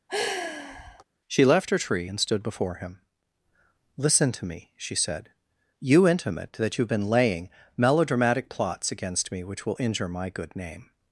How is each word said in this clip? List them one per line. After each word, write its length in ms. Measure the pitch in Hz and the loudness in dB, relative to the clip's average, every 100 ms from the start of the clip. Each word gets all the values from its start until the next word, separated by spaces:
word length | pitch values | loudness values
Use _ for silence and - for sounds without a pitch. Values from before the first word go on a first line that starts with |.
| _ 415 466 381 339 302 285 269 - - - _ _ | _ -4 -2 -4 -6 -10 -14 -16 -18 -20 -20 _ _
She 180 | - 131 | 4 6
left 240 | 170 - | 4 2
her 80 | 185 | -4
tree 320 | - 95 87 | 0 -4 -4
and 120 | 101 | -4
stood 240 | - 107 | -2 -2
before 340 | 104 - 92 90 | -2 -4 -4 -4
him. 260 | 92 92 _ _ _ _ _ _ _ _ _ - | -12 -14 _ _ _ _ _ _ _ _ _ -2
"Listen 340 | 147 - 143 | 2 4 2
to 120 | 113 92 | 0 -8
me," 260 | 82 - _ | -8 -14 _
she 180 | - - | -6 -4
said. 340 | - 78 - _ _ _ _ _ | -2 -4 -10 _ _ _ _ _
"You 280 | 135 151 185 | 6 8 8
intimate 460 | 175 107 80 90 | 4 -2 -6 -8
that 240 | - 110 - | -2 -2 0
you 60 | |
have 60 | 113 | 0
been 200 | 110 101 | 0 2
laying 400 | 117 123 85 92 _ - - | 4 4 0 -8 _ -14 2
melodramatic 720 | 127 151 160 123 120 123 - | 4 4 2 2 2 2 -4
plots 440 | - 98 - - | -4 -4 -2 -8
against 400 | 110 95 92 - | -6 -4 -4 -4
me 120 | 92 | -6
which 220 | 90 98 - | -8 -6 -6
will 120 | - | -2
injure 280 | 120 107 92 | -2 -2 -4
my 220 | 90 92 | -4 -6
good 240 | - 82 | -6 -10
name. 380 | 98 87 82 - _ _ | -10 -10 -12 -18 _ _